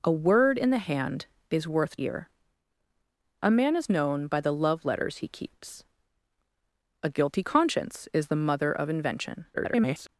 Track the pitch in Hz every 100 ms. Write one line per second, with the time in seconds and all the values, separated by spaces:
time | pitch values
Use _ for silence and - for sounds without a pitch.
0 | - 165 165 220 269 262 254 262 180 139
1 | 131 135 - _ _ 160 160 156 151 -
2 | 131 - - _ _ _ _ _ _ _
3 | _ _ _ _ 208 226 277 339 302 175
4 | 143 143 147 147 147 147 156 165 - 104
5 | - - - - - _ - - - _
6 | _ _ _ _ _ _ _ _ _ _
7 | 156 - 143 - 185 302 330 - - -
8 | - 160 151 151 151 143 147 147 143 160
9 | 147 - - - 165 - - 240 220 151
10 | -